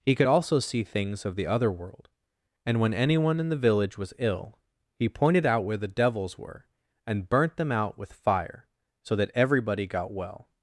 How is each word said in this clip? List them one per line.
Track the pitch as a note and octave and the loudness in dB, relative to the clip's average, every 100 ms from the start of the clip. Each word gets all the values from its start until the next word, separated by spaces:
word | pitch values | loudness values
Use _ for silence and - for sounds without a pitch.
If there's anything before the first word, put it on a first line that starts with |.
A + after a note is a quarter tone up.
He | - | 0
could | C3 | 4
also | C3+ D#3+ - D3+ | 4 4 4 0
see | - A#2+ | 0 -4
things | G#2 G#2 G2 G2+ | -2 -4 -4 -4
of | G#2 | -6
the | F#2+ E2+ | -4 -2
other | A2+ A#2 | 0 0
world; | F2 F2+ - - _ _ _ _ _ | -2 -12 -16 -20 _ _ _ _ _
and | - A#2 | -2 2
when | A2 | 2
anyone | G#2 C3+ D#3+ D#3 D#3+ | 2 2 2 2 0
in | E3 | -2
the | D3+ | 2
village | A#2+ G#2 G2+ - | 4 4 0 -4
was | F#2+ - | -12 -4
ill, | A#2 F#2 A2+ _ _ _ _ | -2 -2 -8 _ _ _ _
he | _ A2+ | _ -4
pointed | - D3 F3+ | 2 2 4
out | D3 A2+ | 2 0
where | G2 G#2+ | -2 -4
the | G2+ | -4
devils | F#2+ B2 A2 F#2+ - | 0 0 0 -8 -10
were, | - - _ _ _ _ - | -16 -16 _ _ _ _ -4
and | G#2 F#2 | -4 0
burnt | B2+ D#3+ - | 0 0 -2
them | D#3 | -2
out | A#2 G#2+ - | -2 -2 -6
with | G2+ | -14
fire, | - - F#2+ E2 - _ _ _ _ | -2 0 0 -2 -14 _ _ _ _
so | - | -4
that | G#2 G2+ | 0 0
everybody | B2 C3 C#3 G#2+ G2+ F#2+ | 2 2 2 0 -2 -2
got | F2+ F#2 | -4 -6
well. | G2 F2 - - _ | -8 -10 -12 -20 _